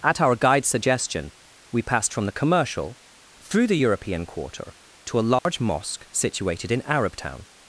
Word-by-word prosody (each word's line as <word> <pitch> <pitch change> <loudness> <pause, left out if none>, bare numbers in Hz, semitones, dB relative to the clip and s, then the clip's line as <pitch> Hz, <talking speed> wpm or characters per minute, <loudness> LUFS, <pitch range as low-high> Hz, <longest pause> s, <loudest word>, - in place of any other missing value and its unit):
At - - +3
our 125 -1 +5
guide's 130 +3 +4
suggestion, 125 +1 0 0.4
we 115 -1 0
passed 110 -4 +1
from 110 - -3
the 100 - -3
commercial, 150 - 0 0.4
through 225 +6 +2
the 200 -5 +2
European 100 - 0
quarter, - - -12 0.3
to 120 - 0
a 110 - 0
large 130 +8 +1
mosque 110 -6 -4
situated 85 +7 -2
in 120 - +2
Arab 150 0 -1
Town. - - -11
125 Hz, 165 wpm, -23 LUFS, 115-145 Hz, 0.4 s, our